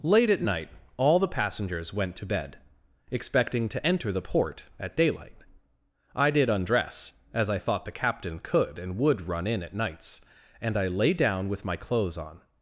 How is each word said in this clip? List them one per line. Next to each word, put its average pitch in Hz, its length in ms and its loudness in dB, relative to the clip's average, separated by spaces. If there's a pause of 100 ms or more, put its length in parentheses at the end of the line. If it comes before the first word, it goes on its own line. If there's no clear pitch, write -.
Late 214 280 6
at 180 100 4
night 87 280 0 (280)
all 151 220 6
the 190 80 4
passengers 98 640 -2
went 95 220 -2
to - 100 -8
bed, 87 320 -4 (540)
expecting 120 580 0
to - 180 -4
enter 170 260 0
the 90 100 -2
port 90 460 -2 (120)
at 95 180 -8
daylight. 131 420 0 (760)
I 143 160 2
did 139 220 4
undress, 101 680 -2 (140)
as 107 160 0
I 101 80 0
thought 101 280 -2
the 98 60 -8
captain 92 460 -4
could 92 400 0
and 90 200 -6
would 131 240 2
run 85 260 -2
in 107 160 -2
at 82 100 -12
nights, 101 480 -6 (400)
and 110 160 -2
I 95 80 2
lay 104 280 2
down 98 360 0
with 101 160 -6
my 87 100 -2
clothes 98 400 -2
on. 78 260 -12 (200)